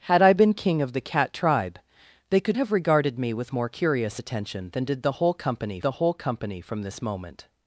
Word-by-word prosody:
Had 175 0 +5
I 190 0 +10
been 215 +2 +6
king 180 -7 0
of 130 -3 -3
the 135 - -2
cat - - 0
tribe, - - 0 0.5
they 195 - +5
could 215 +3 -1
have 265 -5 -1
regarded 155 - +2
me 120 -3 -2
with 120 +3 -7
more 120 -2 -2
curious 125 - -1
attention 105 -6 -7
than 130 +8 -3
did 135 -1 -4
the 140 -2 0
whole 170 +4 +2
company 110 - -5
the 135 - 0
whole 170 +4 +1
company 110 - -6
from 105 +4 -8
this 100 +4 -10
moment. 95 -7 -8
130 Hz, 220 wpm, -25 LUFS, 110-170 Hz, 0.5 s, I